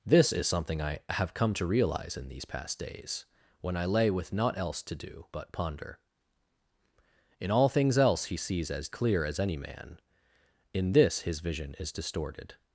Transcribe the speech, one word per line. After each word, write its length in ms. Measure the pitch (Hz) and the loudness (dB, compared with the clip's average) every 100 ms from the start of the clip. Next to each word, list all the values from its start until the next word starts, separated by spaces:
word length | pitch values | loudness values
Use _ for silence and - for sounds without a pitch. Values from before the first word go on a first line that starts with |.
This 280 | - 170 151 | 8 6 6
is 140 | 87 - | 2 0
something 340 | 90 80 80 | -2 -2 -2
I 180 | 76 73 - | -2 -4 -4
have 260 | - 87 | -2 -2
come 180 | - 113 | 2 0
to 120 | 98 | 2
realize 520 | 87 113 95 73 - 71 | 0 2 2 0 -6 -10
in 100 | 65 | -10
these 180 | 65 | -12
past 340 | - 64 - - | -10 -10 -8 -10
days, 460 | - - - - - _ _ _ | -10 -12 -10 -12 -12 _ _ _
when 160 | 90 87 | -4 -2
I 80 | |
lay 240 | 90 107 113 | 2 4 4
with 240 | 92 - | 2 -2
naught 240 | 98 120 - | 0 0 0
else 240 | 87 - | -4 -6
to 140 | - | -8
do 320 | 76 - - - | -10 -10 -14 -12
but 200 | 76 - | -10 -8
ponder. 480 | - 82 73 - - _ _ _ _ _ _ _ _ _ _ _ _ _ _ | -4 -4 -4 -12 -14 _ _ _ _ _ _ _ _ _ _ _ _ _ _
"In 120 | 95 | 0
all 180 | 110 135 | 4 4
things 300 | 143 139 123 | 4 4 6
else 260 | 131 85 | 4 4
he 120 | - 90 | -2 -6
sees 340 | - 90 78 | -2 -2 -2
as 180 | 73 78 | -4 -6
clear 360 | - 120 92 76 | -2 2 2 0
as 120 | 73 | -2
any 200 | 98 80 | -2 -2
man; 420 | - - - 87 _ _ _ _ _ _ _ | -6 -12 -14 -18 _ _ _ _ _ _ _
in 200 | 95 92 | -2 4
this 300 | 131 104 - | 6 6 4
his 180 | - 80 | -4 -4
vision 340 | 85 73 71 | -4 -6 -8
is 180 | - - | -8 -8
distorted. 600 | - - - 71 - - - _ | -6 -6 -4 -6 -8 -16 -20 _